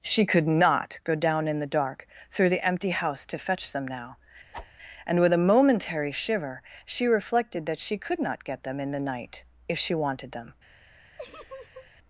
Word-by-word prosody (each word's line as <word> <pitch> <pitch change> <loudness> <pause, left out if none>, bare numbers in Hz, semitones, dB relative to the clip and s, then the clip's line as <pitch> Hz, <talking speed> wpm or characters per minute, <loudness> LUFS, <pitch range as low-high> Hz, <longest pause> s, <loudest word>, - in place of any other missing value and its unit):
She 215 - +5
could 170 -4 +3
not 160 +2 +3
go 165 - -1
down 155 0 0
in 150 -1 -2
the 145 - -4
dark 140 -2 -3 0.2
through 185 -2 +3
the 185 +1 0
empty 185 +1 0
house 160 -6 0
to - - -6
fetch 190 -1 -2
them 140 -1 -5
now; 125 -2 -11 0.9
and 170 +1 0
with 175 0 +5
a 175 +1 +3
momentary 200 - +4
shiver 135 - -1 0.2
she 245 -1 +2
reflected 225 -5 0
that 160 -2 -4
she 210 - +1
could 340 - -5
not - - -4
get 135 -2 -8
them 135 +1 -7
in 140 0 -5
the 140 -1 -4
night 130 - -7 0.2
if - - -2
she 175 - +3
wanted 135 -4 -4
them. 120 -1 -13
160 Hz, 180 wpm, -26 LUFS, 140-185 Hz, 0.9 s, She